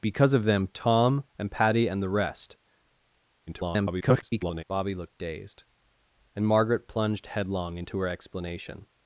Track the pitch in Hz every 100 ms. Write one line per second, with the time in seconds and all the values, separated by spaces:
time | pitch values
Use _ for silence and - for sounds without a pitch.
0 | 110 - 139 135 107 101 95 - 120 113
1 | 123 139 - - 104 - 110 113 117 98
2 | 95 101 87 - - - _ _ _ _
3 | _ _ _ _ - - 90 92 98 92
4 | - 123 - 110 87 82 - 98 98 92
5 | 85 _ 85 78 71 - _ _ _ _
6 | _ _ _ 101 107 107 110 117 - 113
7 | 107 104 - 107 95 95 87 87 87 98
8 | 92 87 - 92 87 87 - - - _